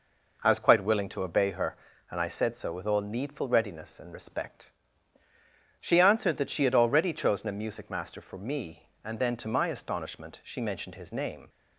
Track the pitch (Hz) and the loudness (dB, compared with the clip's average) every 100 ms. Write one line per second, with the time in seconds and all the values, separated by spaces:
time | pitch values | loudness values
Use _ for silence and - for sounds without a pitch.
0 | _ _ _ _ 110 110 - 113 98 107 | _ _ _ _ 2 4 6 6 6 2
1 | 98 - 92 104 98 90 82 - - _ | 0 -4 0 2 2 0 -2 -4 -20 _
2 | _ 90 85 - 120 - 87 87 101 104 | _ -4 -2 0 -2 0 -6 -4 0 0
3 | 104 117 139 - 135 120 104 80 78 - | 0 -4 -6 -4 2 2 2 -8 -12 -14
4 | 85 85 - - - _ - _ _ _ | -14 -14 -8 -8 -8 _ -20 _ _ _
5 | _ _ _ _ _ _ _ _ - 175 | _ _ _ _ _ _ _ _ 2 6
6 | 185 220 180 135 139 - 135 127 117 139 | 6 6 0 0 -2 2 4 4 4 4
7 | 139 - 120 101 107 101 110 101 - 92 | 2 0 0 0 -2 -4 -6 -8 -8 -8
8 | 85 - - 95 104 143 87 82 _ _ | -6 -12 -12 -10 -6 -4 -6 -12 _ _
9 | 107 113 123 117 113 123 175 131 - 90 | -8 -2 -2 -2 -2 -2 -2 -4 -4 -4
10 | 80 - 80 - - - 113 95 - 87 | -6 -10 -14 -14 -12 -6 -4 -4 -8 -12
11 | 87 117 143 76 67 _ _ | -8 -6 -6 -8 -16 _ _